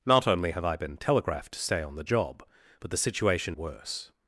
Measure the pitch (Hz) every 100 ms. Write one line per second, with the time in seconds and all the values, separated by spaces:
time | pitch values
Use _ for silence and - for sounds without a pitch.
0 | 127 131 - 90 87 85 85 80 73 73
1 | - 139 - 76 - - - 92 76 73
2 | 76 117 76 65 - _ _ _ - 92
3 | - - 107 90 - 78 80 - - -
4 | - _